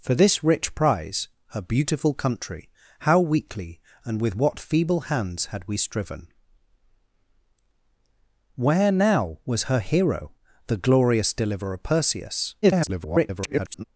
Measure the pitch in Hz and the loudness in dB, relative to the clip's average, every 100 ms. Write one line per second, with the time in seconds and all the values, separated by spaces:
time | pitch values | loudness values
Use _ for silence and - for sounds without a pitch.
0 | - 127 196 - 156 160 - - 156 98 | 0 4 4 4 2 2 -2 0 2 2
1 | 80 - - _ _ 110 92 120 147 147 | -4 -8 -8 _ _ -10 -2 -2 0 0
2 | 156 139 131 113 - 80 - _ - _ | -2 0 -2 -2 -8 -12 -14 _ -20 _
3 | 151 175 165 156 - 104 85 85 _ _ | 2 4 4 0 0 -10 -10 -14 _ _
4 | - 110 113 98 147 - - 156 165 175 | -6 -2 -2 2 -2 -2 -2 0 2 -2
5 | - 143 95 85 - 101 - 104 - 113 | -2 -2 -2 -6 -8 -8 -6 -6 -4 -4
6 | 98 76 80 _ _ _ _ _ _ _ | -6 -10 -14 _ _ _ _ _ _ _
7 | _ _ _ _ _ _ _ _ _ _ | _ _ _ _ _ _ _ _ _ _
8 | _ _ _ _ _ - 123 170 202 190 | _ _ _ _ _ -2 2 4 2 4
9 | 208 180 87 80 - 117 - 127 - 160 | 2 2 -2 -8 -4 -4 0 -2 2 2
10 | 185 80 76 - _ _ - 107 127 131 | 2 -2 -8 -18 _ _ -4 0 4 4
11 | 123 117 101 - 107 98 98 92 - 160 | 6 2 0 -2 -2 -2 -6 -8 -2 0
12 | - 98 - - - - 202 180 - 92 | 0 -4 -8 -8 -8 2 4 4 0 -4
13 | 76 85 - 98 95 - 95 - - | 0 0 0 -4 -2 -4 -4 -10 -14